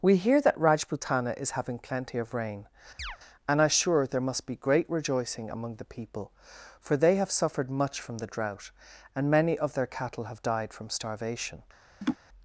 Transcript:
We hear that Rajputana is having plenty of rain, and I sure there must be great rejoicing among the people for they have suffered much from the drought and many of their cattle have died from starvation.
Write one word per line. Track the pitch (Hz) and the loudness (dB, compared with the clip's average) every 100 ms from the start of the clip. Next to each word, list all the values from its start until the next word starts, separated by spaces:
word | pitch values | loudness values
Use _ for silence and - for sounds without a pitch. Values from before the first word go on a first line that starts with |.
We | 185 190 | 6 4
hear | 202 285 | 6 6
that | 277 - | 4 4
Rajputana | 160 156 - 147 - 131 123 - | 4 4 0 -6 0 0 0 -4
is | 135 | -4
having | - 127 120 | -4 -6 -8
plenty | - 131 127 123 | -6 -8 -4 -6
of | 110 | -4
rain, | 123 110 104 104 _ - - - - - _ - | -4 -6 -8 -14 _ -20 -14 -14 -14 -20 _ 0
and | 147 | 4
I | 151 | 4
sure | - 185 160 | 4 4 2
there | 135 131 131 | 2 0 -2
must | 123 | -4
be | - | -8
great | 120 139 147 - | -4 4 4 4
rejoicing | 165 147 127 120 - 110 | -2 0 -2 -2 -8 -8
among | 110 117 110 | -6 -8 -8
the | 135 | -12
people | - 110 107 98 _ - - - - | -12 -10 -8 -10 _ -20 -20 -20 -20
for | - 143 | -2 4
they | 160 196 | 4 4
have | 196 | 0
suffered | - 160 - 131 | 0 0 -2 -4
much | 135 139 - | -2 -2 -4
from | - 113 | -10 -10
the | 113 | -8
drought | - 107 101 - _ - - - 135 | -4 -6 -6 -16 _ -20 -20 -10 -2
and | 143 | 4
many | 151 165 160 | 4 4 0
of | 147 | -2
their | 139 123 | -2 -4
cattle | - 123 - 110 | -4 -8 -8 -10
have | 120 | -6
died | 123 113 107 | -2 -2 -4
from | - 113 | -10 -8
starvation. | - 113 107 113 117 - 76 - - - _ 202 - _ - | -6 -6 -6 -6 -6 -8 -12 -20 -20 -20 _ -4 -4 _ -20